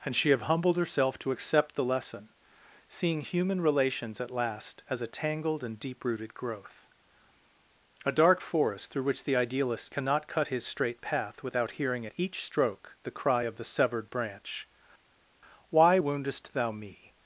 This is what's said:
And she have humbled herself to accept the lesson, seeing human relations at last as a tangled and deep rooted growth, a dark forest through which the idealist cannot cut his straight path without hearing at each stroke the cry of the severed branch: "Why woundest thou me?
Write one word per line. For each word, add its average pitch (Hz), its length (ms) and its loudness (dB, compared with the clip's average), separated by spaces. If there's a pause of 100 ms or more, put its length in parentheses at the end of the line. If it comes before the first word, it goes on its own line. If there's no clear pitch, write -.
And 131 120 -2
she - 140 4
have 123 140 6
humbled 170 340 2
herself 139 420 0
to 135 120 -2
accept - 440 2
the 135 100 0
lesson, 123 440 -4 (580)
seeing 165 340 -2
human 180 400 0
relations 135 580 2
at 123 120 -4
last 117 580 -4
as 123 120 -2
a 117 60 -2
tangled 156 560 -2
and 113 160 -6
deep 127 240 -8
rooted 110 300 -4
growth, - 540 -10 (1160)
a 139 80 2
dark 170 300 6
forest 117 500 -2
through 135 120 -4
which 135 220 -2
the 135 100 0
idealist 123 560 0
cannot 139 360 -2
cut 151 200 -2
his 123 180 -4
straight - 360 -2
path 113 420 -4
without 120 280 -2
hearing 127 340 -2
at 107 120 -10
each 185 280 -2
stroke - 580 0
the 123 80 -6
cry 123 320 0
of 113 140 -4
the 117 80 -8
severed 117 480 2
branch: 107 580 -6 (1000)
"Why 170 280 8
woundest 143 580 -2
thou 120 180 0
me? 107 420 -14 (120)